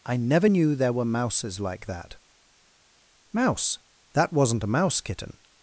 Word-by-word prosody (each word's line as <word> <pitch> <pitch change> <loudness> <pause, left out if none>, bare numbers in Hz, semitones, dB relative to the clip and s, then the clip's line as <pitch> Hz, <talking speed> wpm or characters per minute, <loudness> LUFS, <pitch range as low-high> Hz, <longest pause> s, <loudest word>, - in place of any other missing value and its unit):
I 120 +1 -4
never 150 - +2
knew 165 -7 +2
there 130 -3 -1
were 125 0 -3
mouses 115 -3 0
like 95 -3 -9
that!" 90 -2 -13 1.2
"Mouse! - - +2 0.3
That 165 +4 0
wasn't 120 -7 +1
a - - -5
mouse, 105 - +3
kitten! - - -12
120 Hz, 150 wpm, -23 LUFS, 110-145 Hz, 1.2 s, mouse